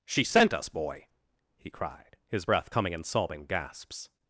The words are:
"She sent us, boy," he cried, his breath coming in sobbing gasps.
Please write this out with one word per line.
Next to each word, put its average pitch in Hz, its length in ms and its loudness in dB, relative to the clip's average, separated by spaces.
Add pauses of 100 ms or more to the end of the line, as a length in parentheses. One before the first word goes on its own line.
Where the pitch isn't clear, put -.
"She - 180 2
sent 220 300 6
us, 73 160 -4
boy," 82 380 -4 (500)
he - 120 -12
cried, - 480 -10 (100)
his 92 180 -4
breath 92 280 2
coming 98 240 -2
in 82 120 -6
sobbing 76 420 -2
gasps. - 640 -8 (200)